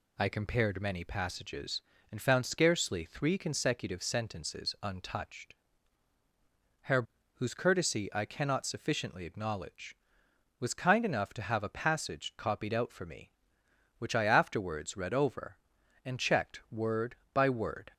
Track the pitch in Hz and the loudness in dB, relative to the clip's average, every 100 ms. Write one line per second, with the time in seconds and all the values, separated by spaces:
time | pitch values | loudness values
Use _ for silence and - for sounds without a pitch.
0 | _ - 101 107 101 123 110 95 101 92 | _ -2 -2 0 -2 2 2 0 -4 -4
1 | 85 - 90 - 98 71 - - _ _ | -6 -4 -4 -6 -10 -8 -6 -8 _ _
2 | _ 110 - 131 123 - 165 170 - 92 | _ -2 4 4 2 4 6 6 0 -2
3 | 82 - 143 190 170 139 131 120 104 90 | -4 -2 0 0 -2 0 0 0 -4 -4
4 | - 123 113 90 73 - - - 101 92 | -2 -2 -4 -8 -8 -6 -6 -6 -6 -6
5 | - 104 82 - - - _ _ _ _ | -6 -6 -6 -12 -18 -20 _ _ _ _
6 | _ _ _ _ _ _ _ _ - 131 | _ _ _ _ _ _ _ _ 2 2
7 | 117 _ _ _ 123 - 180 185 165 117 | 2 _ _ _ -4 2 4 4 2 -2
8 | 101 104 107 - 143 131 - - - 151 | -2 -4 -4 -4 -2 0 -2 -4 -2 -2
9 | 127 90 85 - 110 104 - - - - | -4 -8 -10 -6 -4 -4 -6 -12 -18 -18
10 | _ _ _ _ _ _ 123 - 170 214 | _ _ _ _ _ _ -6 2 6 6
11 | 233 120 98 - 95 110 101 - 160 156 | 4 0 -2 -4 -2 -2 -2 0 0 0
12 | - 82 - - 110 104 107 110 120 - | -4 -8 -10 -4 -4 -2 0 0 -2 -6
13 | 85 - - _ _ _ _ _ _ _ | -12 -12 -16 _ _ _ _ _ _ _
14 | 117 117 107 131 170 123 90 78 76 - | -2 2 6 6 6 -2 -2 -6 -6 -6
15 | 90 127 143 - - - _ _ _ _ | -2 2 2 0 -12 -14 _ _ _ _
16 | 131 127 - 147 - - _ 110 110 110 | -8 -4 2 2 2 -12 _ -4 -2 0
17 | 120 - _ 139 135 123 95 - - | -4 -8 _ 4 4 4 -2 -4 -12